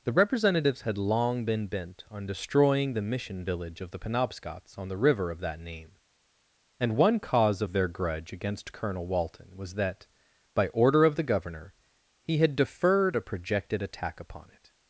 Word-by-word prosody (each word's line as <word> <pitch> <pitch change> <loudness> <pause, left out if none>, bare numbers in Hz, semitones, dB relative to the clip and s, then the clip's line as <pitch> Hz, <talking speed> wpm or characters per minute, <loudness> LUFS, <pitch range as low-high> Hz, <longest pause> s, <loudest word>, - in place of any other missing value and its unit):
The - - -2
representatives 190 - +3
had 110 -3 -3
long 115 +4 0
been 110 -2 -1
bent 90 -2 -8
on 100 -2 -10
destroying 140 +8 +2
the 110 - -2
mission 105 -4 -5
village 85 -1 -6
of 90 -2 -9
the - - -10
Penobscots 120 -1 -5
on 95 -1 -8
the 95 - -6
river 105 -9 +3
of 85 - -11
that 80 -3 -6
name; 80 -1 -14 0.8
and 115 -3 0
one 225 - +6
cause 110 - +2
of 100 -4 -2
their 95 -2 +1
grudge 85 -1 -5
against 100 +3 -7
Colonel 95 -5 -5
Walton 90 +1 -4
was 95 -1 -11
that, 95 -4 -3 0.5
by - - +2
order 135 +7 +6
of 155 -2 +4
the 165 - -1
governor, 85 - -4 0.4
he 160 -1 -1
had 160 -4 +3
deferred 185 +6 +3
a - - +1
projected 100 +2 -3
attack 100 - -7
upon - - -16
it. - - -30
105 Hz, 175 wpm, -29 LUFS, 90-135 Hz, 0.8 s, one